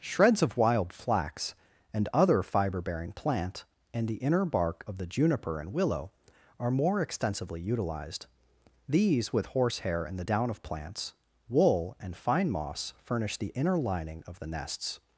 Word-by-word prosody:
Shreds 210 Hz, +3 st, +6 dB
of -, -, +2 dB
wild 110 Hz, -5 st, +4 dB
flax -, -, -1 dB, 0.4 s
and 105 Hz, -1 st, 0 dB
other 170 Hz, +2 st, +6 dB
fiber 100 Hz, -2 st, 0 dB
bearing 85 Hz, -1 st, -5 dB
plant 90 Hz, +3 st, -3 dB, 0.3 s
and 115 Hz, -1 st, -1 dB
the 110 Hz, -, -2 dB
inner 165 Hz, -, +2 dB
bark 85 Hz, -, 0 dB
of 105 Hz, -3 st, -9 dB
the 95 Hz, -, -5 dB
juniper 110 Hz, -, +1 dB
and 75 Hz, -, -9 dB
willow -, -, 0 dB, 0.4 s
are 120 Hz, 0 st, -1 dB
more 170 Hz, +10 st, +3 dB
extensively 100 Hz, -, -3 dB
utilized; 90 Hz, -7 st, -4 dB, 0.6 s
these 155 Hz, -, +3 dB
with 115 Hz, -5 st, +1 dB
horsehair 95 Hz, -10 st, 0 dB
and 95 Hz, +2 st, -8 dB
the 90 Hz, -, -4 dB
down 110 Hz, +7 st, +1 dB
of 110 Hz, -, -8 dB
plants, 75 Hz, 0 st, -7 dB, 0.3 s
wool 85 Hz, +2 st, +4 dB
and 90 Hz, -4 st, -9 dB
fine 175 Hz, -, +1 dB
moss 75 Hz, -, -4 dB
furnish 110 Hz, -5 st, -2 dB
the 100 Hz, -, -6 dB
inner 175 Hz, +8 st, +2 dB
lining 80 Hz, -, -3 dB
of 90 Hz, +1 st, -14 dB
the -, -, -9 dB
nests. 80 Hz, -3 st, -5 dB
105 Hz, 160 wpm, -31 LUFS, 85-130 Hz, 0.6 s, Shreds